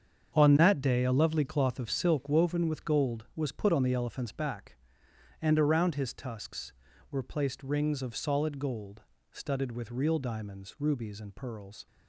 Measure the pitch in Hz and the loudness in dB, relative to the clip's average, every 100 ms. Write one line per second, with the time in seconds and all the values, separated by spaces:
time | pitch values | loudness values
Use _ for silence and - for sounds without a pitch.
0 | _ _ _ - 147 143 175 143 131 123 | _ _ _ 6 8 8 6 4 2 2
1 | 127 131 160 160 139 147 131 - 117 - | 2 4 2 2 0 0 0 -2 -6 -2
2 | 175 156 - 151 175 175 170 156 - 151 | 2 0 2 2 2 0 -2 -2 0 2
3 | 135 113 - - 151 - 208 156 127 123 | 2 -2 -10 -4 -4 0 2 2 2 0
4 | 120 - 120 - 151 101 - _ _ _ | -2 -4 -8 -4 -6 -6 -14 _ _ _
5 | _ _ - - 156 151 147 160 180 143 | _ _ -20 -4 0 2 4 2 2 -2
6 | 131 - 131 110 - - - - - - | -6 -6 -12 -10 -12 -14 -16 -20 -20 -20
7 | - 139 127 147 143 - 135 147 151 143 | -8 -6 -4 -2 -2 -4 -4 0 0 -2
8 | 131 - - 143 156 143 139 117 101 101 | -4 -6 -2 0 0 -2 -4 -4 -8 -14
9 | _ _ _ - - 135 131 117 117 120 | _ _ _ -12 -4 -2 -2 -4 -6 -2
10 | 151 160 127 110 107 98 95 - 147 135 | 0 0 -2 -4 -6 -10 -14 -4 -2 0
11 | 110 101 104 - 127 110 98 - - _ | -4 -8 -10 -8 -8 -8 -12 -16 -20 _